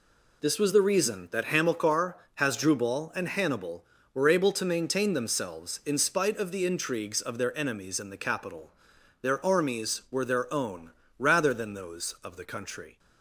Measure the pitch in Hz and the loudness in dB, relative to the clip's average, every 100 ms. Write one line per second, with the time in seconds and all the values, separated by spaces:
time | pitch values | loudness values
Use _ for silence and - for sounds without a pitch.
0 | _ _ _ _ 147 - 208 202 196 196 | _ _ _ _ -2 2 6 6 6 4
1 | 117 98 90 113 110 156 165 - 165 151 | 2 -4 -4 -4 2 2 2 2 2 2
2 | 180 - _ - 139 - 143 139 117 131 | -2 -8 _ 0 0 2 2 4 2 -2
3 | 160 185 175 196 180 117 90 85 _ _ | -4 -6 -4 -2 0 -2 -6 -10 _ _
4 | _ 131 143 175 196 196 185 170 165 190 | _ 2 4 6 4 2 -2 0 0 0
5 | 208 156 110 - 95 80 87 - - 147 | 2 0 -2 -4 -4 -8 -12 -10 -4 0
6 | - 190 196 214 185 190 180 180 - 120 | 0 2 0 0 -4 -2 -2 -2 -2 -4
7 | 104 - 135 117 120 151 143 107 95 95 | -2 -4 -4 -2 -2 0 -4 -4 -6 -8
8 | 101 98 127 113 101 82 78 _ _ _ | -8 -6 -4 -4 -6 -14 -16 _ _ _
9 | _ _ 127 135 185 190 147 117 110 - | _ _ -2 0 2 2 2 -2 -4 -6
10 | _ 131 123 123 123 151 120 90 82 _ | _ -4 0 0 0 -2 -2 -6 -16 _
11 | _ _ 135 170 151 117 110 101 87 85 | _ _ 4 4 4 0 -4 -6 -10 -8
12 | - - 98 87 87 - 95 - 80 _ | -10 -10 -14 -14 -12 -10 -10 -14 -16 _
13 | _ _ | _ _